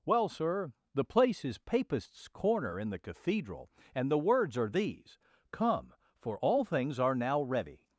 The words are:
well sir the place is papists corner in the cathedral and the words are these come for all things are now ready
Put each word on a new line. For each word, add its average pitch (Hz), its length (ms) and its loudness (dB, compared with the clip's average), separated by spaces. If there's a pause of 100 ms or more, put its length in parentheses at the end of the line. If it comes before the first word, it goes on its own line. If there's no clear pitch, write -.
well 214 240 2
sir 165 440 -2 (200)
the 135 100 0
place 240 420 4
is 120 120 -4
papists - 680 -4
corner 151 520 -2
in 107 100 -4
the 95 100 -4
cathedral 110 680 -6 (260)
and 135 160 0
the 151 60 4
words 170 400 2
are 113 120 0
these 160 480 -4 (340)
come 220 420 -2 (220)
for - 240 -6
all 226 260 2
things 139 360 -2
are 127 160 2
now 131 260 0
ready 123 460 -4 (100)